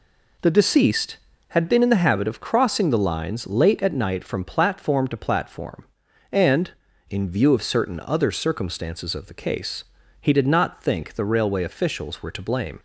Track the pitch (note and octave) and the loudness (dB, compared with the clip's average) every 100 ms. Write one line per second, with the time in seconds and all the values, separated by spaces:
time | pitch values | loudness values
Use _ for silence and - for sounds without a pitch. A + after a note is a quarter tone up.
0 | _ _ _ _ E3+ F3 G3 D#4 C#3+ - | _ _ _ _ 2 4 4 4 4 2
1 | - - _ _ _ E3+ E3+ A#3+ A#3+ A3 | -6 -14 _ _ _ -2 2 2 4 4
2 | E3+ G2+ G#2 - - A#3 C4 - F3+ A2+ | 4 2 -2 -6 -2 0 0 2 2 2
3 | F#2+ E2 D#2+ A#2 - G#2 E3+ - G3 C3 | 0 -2 -4 -8 -4 2 2 2 -2 0
4 | G2+ F#2 - F#2+ F#2 - F#3 G3 - C#3 | -2 -2 -4 -6 -4 0 0 0 -2 0
5 | C3 A2+ - G2+ - - E2 - - _ | 0 -4 -2 -2 -4 -10 -12 -12 -20 _
6 | _ _ _ G3 E3+ C#3 F3+ _ _ _ | _ _ _ 2 4 4 0 _ _ _
7 | _ G2+ G2 F#2 C#3+ B2 - A#2+ G#2+ E2+ | _ -4 -2 2 4 4 2 -2 -2 -6
8 | - D#3+ C3+ - D#3+ - F2+ - E2 E2 | -4 0 0 0 -4 -4 -6 -6 -8 -8
9 | F2 - - - - - - - - _ | -8 -8 -10 -10 -6 -6 -6 -12 -16 _
10 | _ _ - C#3+ C3 E3 F3+ - - A2 | _ _ 2 2 4 2 2 -2 -2 -2
11 | A#2 - G#2 A2+ A2 F#2+ E2+ - F3 - | -4 -4 0 2 2 0 -4 -4 -4 -4
12 | D2+ - E2 - F#2 B2+ F2 - | -10 -8 -10 -8 -4 -4 -4 -8